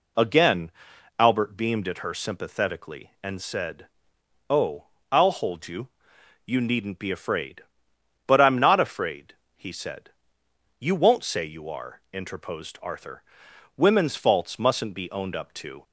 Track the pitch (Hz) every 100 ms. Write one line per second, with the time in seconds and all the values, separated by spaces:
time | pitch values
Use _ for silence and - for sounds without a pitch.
0 | _ - 113 147 165 92 82 _ - -
1 | _ - 117 107 104 98 113 113 90 87
2 | 90 85 - 95 85 - 98 85 - 73
3 | - _ 95 95 - 104 85 76 - _
4 | _ _ _ _ _ 147 95 73 _ _
5 | _ 143 190 - 104 85 - 87 127 _
6 | _ _ _ _ - 127 117 120 101 92
7 | 98 90 - 95 69 - _ _ _ _
8 | _ _ - 135 139 127 143 190 143 -
9 | 87 71 71 - _ _ 95 - 85 69
10 | - _ _ _ _ _ _ _ 143 185
11 | 190 240 - - 156 80 78 71 62 -
12 | _ 95 92 92 - 80 76 - 90 80
13 | - 65 _ - - - _ - 180 214
14 | 156 - 123 98 - - 120 131 113 92
15 | 90 98 95 82 76 - 73 67 _